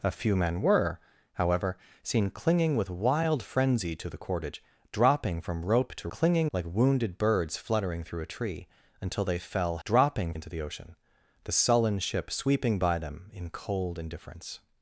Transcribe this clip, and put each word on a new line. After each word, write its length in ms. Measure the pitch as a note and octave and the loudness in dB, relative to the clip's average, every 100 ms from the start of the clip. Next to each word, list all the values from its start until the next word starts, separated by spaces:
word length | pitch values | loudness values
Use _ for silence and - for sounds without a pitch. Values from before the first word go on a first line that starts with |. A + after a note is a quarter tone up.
A 80 | G2 | -2
few 240 | - A2 | 0 2
men 260 | G2 F2 E2+ | 4 2 2
were, 380 | D3+ G3+ F2 D#2+ _ _ _ | 2 4 2 -4 _ _ _
however, 440 | - F2 F2 F#2+ F#2 - - | -2 2 2 0 -4 -14 -14
seen 280 | - A#2+ G2 | -2 0 0
clinging 440 | - - F3 E3 | 0 0 2 2
with 140 | C3+ F#2 | 2 -2
wild 540 | F2+ A2+ D3+ E3 D3 | 0 0 2 0 -2
frenzy 520 | - C3 C3 A#2+ F2+ E2 | 0 0 2 2 0 -4
to 120 | E2+ | -8
the 80 | - | -8
cordage, 460 | - F2 D#2 - _ _ _ | -4 -4 -4 -10 _ _ _
dropping 500 | G#2 B2 D3 G2+ E2 | 2 4 4 0 -2
from 240 | - E2+ | -2 -4
rope 300 | F2 A#2 C3 | 2 2 2
to 140 | - E2+ | -6 -8
clinging 440 | - E3+ E3+ D#3 | 0 2 4 2
like 120 | F#2 E2+ | 0 -2
wounded 520 | F#2 C3 C3+ A2+ F2 | 2 4 4 0 0
birds 380 | G#2+ G#2 E2 - | 2 2 0 -6
fluttering 460 | - A2 F#2+ E2 | -2 0 0 -4
through 180 | D#2+ E2+ | -4 -6
a 60 | D#2 | -8
tree, 400 | - A2+ D#2+ - _ _ _ | -6 -6 -6 -12 _ _ _
until 240 | F#2+ - | -6 -2
they 140 | F#2+ F2 | 0 -2
fell 400 | - G2 F2 E2 | -2 -2 0 -2
dropping 500 | - A2+ C#3+ - E2+ | 2 4 4 2 -2
into 180 | E2 D#2 | -4 -6
the 100 | E2 | -6
ocean, 340 | D2 - F2 - _ _ _ _ | -6 -8 -14 -20 _ _ _ _
the 80 | - | -4
sullen 460 | - - A#2+ A2+ G2+ | 0 4 4 4 0
ship 320 | - F#2+ - | -2 -4 -4
sweeping 480 | - C#3 C#3 A#2+ G2+ | -2 0 2 2 2
by 200 | F2+ E2+ | 2 2
them 320 | D#2 D2+ F#2+ | -4 -10 -14
in 180 | G2 E2+ | -10 -8
cold 480 | - - G2 F#2 E2+ | -8 -4 -2 -2 -4
indifference. 640 | E2 D#2+ - F2 - - _ _ | -6 -8 -12 -14 -14 -16 _ _